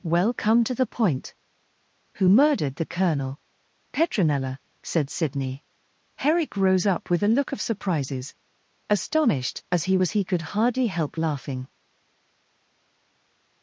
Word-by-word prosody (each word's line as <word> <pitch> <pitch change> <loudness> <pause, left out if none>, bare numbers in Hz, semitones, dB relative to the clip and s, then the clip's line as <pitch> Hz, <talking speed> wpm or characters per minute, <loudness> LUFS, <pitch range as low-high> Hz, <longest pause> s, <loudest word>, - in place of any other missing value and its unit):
"Well 175 +7 +2
come 230 +1 +3
to 255 - -2
the 255 0 0
point. 180 - -1 0.8
Who 190 - +1
murdered 200 - +4
the 165 - -1
Colonel?" 150 -7 -1 0.5
"Petronella," 145 - 0 0.2
said 150 -5 -1
Sidney. 135 -4 -3 0.5
Herrick 315 -1 +1
rose 190 -1 +3
up 185 -4 0
with 175 +1 +2
a 205 - +2
look 255 +6 +2
of 275 - -4
surprises. 145 - -3 0.5
Astonished 205 - +1
as 175 -3 +1
he 190 0 +3
was 185 -2 +2
he 210 -2 +1
could 175 -4 -3
hardly 245 +4 +2
help 165 -5 -3
laughing. 140 -5 -3
180 Hz, 130 wpm, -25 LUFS, 145-220 Hz, 0.8 s, murdered